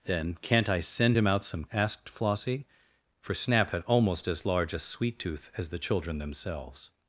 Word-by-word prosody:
"Then 85 -2 -2
can't 115 -2 +4
I 95 -3 +2
send 120 +7 +3
him 105 -3 +5
out 100 +1 +2
some?" 85 -6 -4
asked 105 0 -1
Flossie, 115 +5 -2 0.5
for - - -5
Snap 115 -4 +3
had 85 - -3
almost 105 -6 +3
as 80 -2 -3
large 90 -4 +1
a - - -3
"sweet 120 0 -1
tooth" 75 -6 -6
as 85 -3 -5
the 85 - -6
children 85 -7 -2
themselves. 75 0 -7
95 Hz, 185 wpm, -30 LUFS, 85-115 Hz, 0.5 s, him